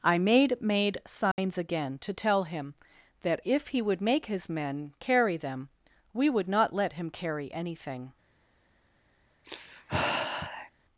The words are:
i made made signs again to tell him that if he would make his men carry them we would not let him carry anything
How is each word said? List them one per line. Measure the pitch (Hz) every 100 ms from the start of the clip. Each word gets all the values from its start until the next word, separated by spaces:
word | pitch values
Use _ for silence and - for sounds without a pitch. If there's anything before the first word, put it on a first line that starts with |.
i | - 175
made | 190 240 277 247
made | 214 202 202 190
signs | - - 202 190 190 180
again | 170 165 139 135
to | -
tell | 196 220 196
him | 165 165 139 - _ - _ _
that | 175 160
if | - 285 -
he | 254
would | 208 180
make | 208 285
his | - 196 -
men | 160 143 143 147 _
carry | - 254 226 165
them | 139 131 135 _ _ _ _
we | 226 294
would | 233 180
not | 202 226
let | 196 190
him | 165 165
carry | - 170 151 143
anything | - 175 160 - 131 131 _ _ _ _ _ _ _ _ _ _ _ _ _ - - - - - - - - - - - - - _ _